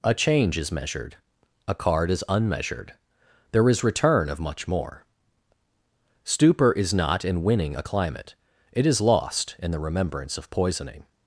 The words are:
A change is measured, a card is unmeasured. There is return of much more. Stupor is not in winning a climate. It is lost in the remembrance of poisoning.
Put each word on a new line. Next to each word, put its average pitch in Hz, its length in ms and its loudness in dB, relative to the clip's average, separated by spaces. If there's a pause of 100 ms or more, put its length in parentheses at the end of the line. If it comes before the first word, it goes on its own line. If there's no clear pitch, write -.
A 117 120 2
change 127 420 2
is 80 140 -6
measured, 69 460 -8 (500)
a 98 80 -2
card 82 340 0
is 92 180 0
unmeasured. - 680 -2 (580)
There 113 180 6
is 120 140 2
return 120 460 2
of 78 100 -6
much - 280 -8
more. - 380 -6 (1200)
Stupor 151 480 4
is 98 200 -2
not 87 320 0
in 87 200 -2
winning 98 320 0
a - 80 -6
climate. 98 540 -4 (360)
It 127 140 0
is 147 140 2
lost 104 580 2
in 87 140 -4
the 80 80 -4
remembrance 78 580 -4
of - 140 -16
poisoning. - 560 -4 (180)